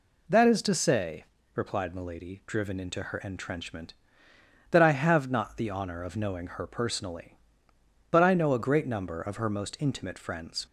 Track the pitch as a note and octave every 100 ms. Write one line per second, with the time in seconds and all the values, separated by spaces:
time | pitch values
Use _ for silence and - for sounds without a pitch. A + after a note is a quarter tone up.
0 | _ _ - G3+ A#3 A3+ - F3 - B2
1 | E2+ D#2 - _ _ - G#2 G#2+ F2+ F#2
2 | F2+ E2+ F2 F#2+ - A2 G2+ F#2+ F#2 G2+
3 | F#2+ - G#2 F#2 - F2 - E2 D#2+ -
4 | _ _ _ _ _ _ _ E3+ D#3+ C3+
5 | E3 E3 C3 B2+ G2+ - A2+ F#2+ F#2+ F2
6 | F2+ A2 G#2 F2+ F2 - F2 - A#2 -
7 | F#2+ E2+ - _ _ _ _ _ _ _
8 | _ E3 F3+ F3+ D#3 B2 B2 D3+ C3+ A2
9 | F2+ E2 G2+ G2+ A2+ G2+ G2 - D3 -
10 | F#2+ F2 - E2+ E2 - -